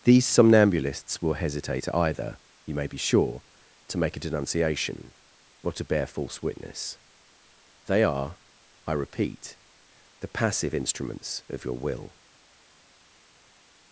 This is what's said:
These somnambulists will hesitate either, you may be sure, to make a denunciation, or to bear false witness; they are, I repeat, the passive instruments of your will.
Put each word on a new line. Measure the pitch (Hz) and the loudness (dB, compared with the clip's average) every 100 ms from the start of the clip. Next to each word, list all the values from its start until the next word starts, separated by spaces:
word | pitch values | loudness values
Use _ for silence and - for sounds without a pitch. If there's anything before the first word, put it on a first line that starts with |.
These | - 127 | 8 6
somnambulists | - - 113 110 104 85 69 69 - - | 6 6 8 8 8 4 -2 -6 -10 -4
will | 82 | -2
hesitate | 73 82 73 71 65 - | 0 -2 -4 -4 -4 -2
either, | 82 80 73 55 55 _ _ | 0 0 -2 -8 -10 _ _
you | - | -8
may | 73 71 | -6 -6
be | 69 | -6
sure, | - 110 69 60 - - - _ - | 2 2 2 -4 -14 -20 -20 _ -8
to | 90 | -2
make | 82 - | -2 -4
a | |
denunciation, | 80 73 71 85 80 73 - 50 - - _ _ _ _ | -6 -4 -2 0 0 -2 -6 -8 -16 -20 _ _ _ _
or | 87 | -8
to | - | -6
bear | 80 78 67 | -2 -2 -2
false | - 69 - | -6 -8 -6
witness; | 80 - 50 - - - _ _ _ _ _ _ _ _ - | -8 -8 -14 -12 -14 -14 _ _ _ _ _ _ _ _ 0
they | 101 | 2
are, | 101 69 71 87 _ _ _ _ - | 2 0 -6 -10 _ _ _ _ -6
I | |
repeat, | 78 69 - 85 - - - _ _ _ - _ _ | -4 -4 -4 -4 -6 -18 -20 _ _ _ -20 _ _
the | - | -12
passive | - 113 - 73 | -2 -2 -2 -4
instruments | 71 65 - 62 50 - - - | -4 -4 -6 -8 -8 -10 -12 -10
of | 65 | -10
your | 64 62 | -8 -6
will. | 71 60 50 - _ _ _ _ _ _ _ _ _ _ _ _ _ _ _ _ _ | -6 -6 -10 -20 _ _ _ _ _ _ _ _ _ _ _ _ _ _ _ _ _